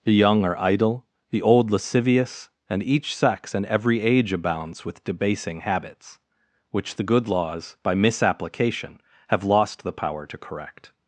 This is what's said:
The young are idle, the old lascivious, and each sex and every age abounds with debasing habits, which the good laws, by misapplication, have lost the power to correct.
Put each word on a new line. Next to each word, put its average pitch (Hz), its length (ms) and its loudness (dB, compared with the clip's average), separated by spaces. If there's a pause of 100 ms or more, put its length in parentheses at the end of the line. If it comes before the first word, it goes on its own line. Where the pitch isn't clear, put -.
The 110 100 4
young 104 300 6
are 90 140 0
idle, 110 480 0 (240)
the 101 140 -4
old 113 260 6
lascivious, 123 800 0 (180)
and 92 140 -4
each 143 340 -2
sex - 380 -2
and 101 140 -4
every 110 340 0
age 113 320 2
abounds 82 500 -6
with - 200 -10
debasing 101 580 -4
habits, - 560 -6 (540)
which - 240 -4
the 113 80 -4
good 113 260 2
laws, 82 560 -4
by 92 120 0
misapplication, 107 1040 -2 (260)
have 95 160 0
lost 101 400 2
the 92 80 -6
power 76 340 -8
to - 120 -14
correct. - 560 -16 (160)